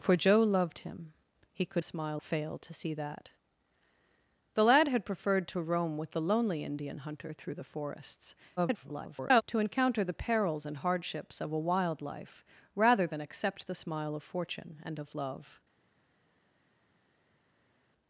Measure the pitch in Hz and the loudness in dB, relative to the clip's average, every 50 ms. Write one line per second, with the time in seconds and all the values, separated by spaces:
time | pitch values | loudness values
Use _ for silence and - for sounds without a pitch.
0 | - - 185 170 - 190 202 220 226 214 196 185 180 165 - - - 165 160 - | 6 4 4 6 6 6 6 8 6 6 4 4 2 0 -4 -10 -10 -10 -10 -10
1 | 165 156 156 _ _ _ _ _ _ _ _ - 185 - - 175 165 - - 165 | -14 -16 _ _ _ _ _ _ _ _ _ -6 -6 -2 0 -2 -2 -2 -6 -4
2 | 156 151 151 151 - - 170 156 151 156 143 143 - - 165 - - 160 156 151 | -4 -4 -4 -6 -4 -2 -2 -2 -2 -4 -6 -10 -10 -14 -14 -8 -6 -6 -4 -4
3 | 147 147 - - - - _ _ _ _ _ _ _ _ _ _ _ _ _ _ | -6 -6 -8 -10 -14 -20 _ _ _ _ _ _ _ _ _ _ _ _ _ _
4 | _ _ _ _ _ _ _ _ _ _ _ 220 214 226 254 294 320 294 254 233 | _ _ _ _ _ _ _ _ _ _ _ 4 6 8 8 8 6 6 2 0
5 | - - 196 - - 202 196 190 180 - - 185 160 160 170 175 170 165 151 151 | 0 -2 -8 -2 2 2 2 2 2 0 -4 -4 0 0 0 2 2 0 -2 -4
6 | 160 - - 165 160 170 208 233 233 214 175 147 147 143 143 143 143 143 143 147 | -6 -4 -2 -2 2 2 2 2 2 0 0 -2 -2 -4 -4 -4 -6 -6 -8 -8
7 | 131 151 151 - - 135 151 - - 170 143 165 - - - 151 147 143 - - | -8 -10 -10 -10 -10 -12 -12 -10 -8 -8 -8 -8 -10 -8 -6 -6 -4 -4 -6 -8
8 | - - - _ - - - _ - - _ 180 175 - 233 - - - 147 143 | -12 -14 -14 _ -14 -18 -18 _ -20 -8 _ 0 0 0 0 -4 -4 -10 -8 -8
9 | - - 151 - 131 - 262 226 - - - 220 214 208 - 262 254 262 233 226 | -8 -8 -8 -8 2 4 4 4 4 2 0 0 0 0 0 0 0 2 2 0
10 | 190 170 170 - - - 233 220 208 175 156 151 143 147 151 139 156 180 180 180 | -2 -2 -4 -6 -2 0 0 2 2 0 0 -2 -4 -8 -8 -2 0 0 0 0
11 | 175 - - 156 - _ - - 151 151 156 156 156 170 175 190 185 170 156 - | -2 -6 -8 -8 -8 _ -6 -6 -4 -2 -2 -2 0 2 2 2 2 0 0 -2
12 | 147 143 - - - - - - _ _ - - - _ _ 196 214 233 247 202 | -6 -8 -8 -8 -12 -16 -18 -20 _ _ -20 -20 -20 _ _ 4 6 6 6 6
13 | 180 156 160 151 151 - - - - 196 196 - - - 185 - - 175 160 156 | 2 0 0 -6 -8 -8 -6 -2 -2 -2 -2 -4 -8 -8 -8 -6 -4 -4 -4 -2
14 | 151 151 151 151 - - - 180 170 - - - - - 160 147 156 160 160 147 | -2 -4 -4 -6 -8 -6 -6 -6 -4 -4 -8 -10 -10 -14 -16 -12 -10 -8 -8 -8
15 | 147 - - 151 143 131 135 156 147 - - - _ _ _ _ _ _ _ _ | -8 -8 -6 -4 -4 -4 -6 -8 -12 -18 -20 -20 _ _ _ _ _ _ _ _
16 | _ _ _ _ _ _ _ _ _ _ _ _ _ _ _ _ _ _ _ _ | _ _ _ _ _ _ _ _ _ _ _ _ _ _ _ _ _ _ _ _
17 | _ _ _ _ _ _ _ _ _ _ _ _ _ _ _ _ _ _ _ _ | _ _ _ _ _ _ _ _ _ _ _ _ _ _ _ _ _ _ _ _
18 | _ | _